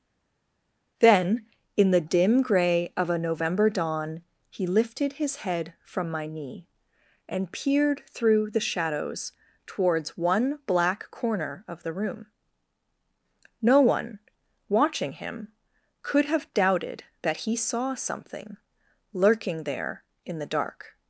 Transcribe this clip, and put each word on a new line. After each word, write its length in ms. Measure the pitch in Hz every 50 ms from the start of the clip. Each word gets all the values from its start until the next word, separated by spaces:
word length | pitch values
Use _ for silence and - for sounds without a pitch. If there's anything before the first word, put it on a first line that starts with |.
| _ _ _ _ _ _ _ _ _ _ _ _ _ _ _ _ _ _ _ _
Then, 460 | 240 226 214 185 180 180 214 247 - _ _ _ _ _ _
in 140 | - 196 190
the 100 | 185 175
dim 420 | 156 160 - 175 180 202 233 262
grey 500 | 254 - 208 185 175 175 175 170 175 - _
of 140 | - 180 165
a 80 | 175
November 500 | 165 165 165 165 156 165 160 180 185 214 220
dawn, 520 | 214 202 170 160 156 156 156 156 160 165 _ _ _ _ _ _
he 160 | - - 185
lifted 480 | 175 185 214 240 233 - - 285 277 285
his 240 | - 311 277 -
head 360 | - - 202 175 170 165 170 - _ _
from 260 | - - 196 175 165
my 160 | 165 156 156
knee, 420 | 156 156 160 147 127 - 180 165 _ _ _ _ _ _ _ _ _ _ _ _
and 240 | - - 185 190 -
peered 520 | - - - 277 277 285 294 294 285 - -
through 420 | - _ - 240 220 220 214 214 208
the 100 | 202 220
shadows 720 | 214 - - 185 165 160 151 147 - - - - - - _ _ _ _ _ _ _
towards 520 | - - - 185 180 165 160 156 - -
one 420 | - 170 170 180 214 240 269 302 285 _
black 440 | - 180 175 175 180 196 - - -
corner 540 | - - - 226 220 185 156 135 139 175 -
of 160 | - 165 - -
the 80 | 165
room. 360 | 160 185 214 202 - - - _ _ _ _ _ _ _ _ _ _ _ _ _ _ _ _ _ _ _ _ _ _ _ _ _ _ _
No 200 | 220 226 262 285
one, 400 | 277 220 147 - - - - 202 _ _ _ _ _ _ _ _ _ _
watching 440 | 202 220 277 320 - - 175 139 165
him, 360 | 165 175 - 170 - 220 - _ _ _ _ _ _ _ _ _ _
could 240 | - - - 285 285
have 260 | 285 311 302 - _ _
doubted 500 | 214 185 190 190 175 - 104 - - - _ _ _
that 160 | - 165 160
he 180 | - - 214 226
saw 380 | 233 - - - 233 254 269 262
Something 640 | - - - - - - _ - - - - - _ _ _ _ _ _ _ _ _ _ _
lurking 520 | - 185 190 208 226 226 - 202 165 160 156
there 400 | 147 135 113 80 67 - - _ _ _ _ _
in 140 | - 170 156
the 60 | 147
dark. 500 | 151 - 151 - - - _ - - _ _ _